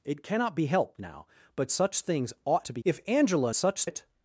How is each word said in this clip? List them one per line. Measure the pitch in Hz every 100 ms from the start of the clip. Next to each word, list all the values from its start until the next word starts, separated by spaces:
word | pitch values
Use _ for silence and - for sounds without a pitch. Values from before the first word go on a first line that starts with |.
"It | - 147
cannot | - 220 240
be | 156
helped | 147 180 131 -
now, | 90 - - - _
but | - 135
such | - 196 -
things | - 156 123 - -
ought | 170
to | -
be. | 123
If | 175 151 -
Angela | 269 269 175 123
such | 110 185 196
it!" | - - _ _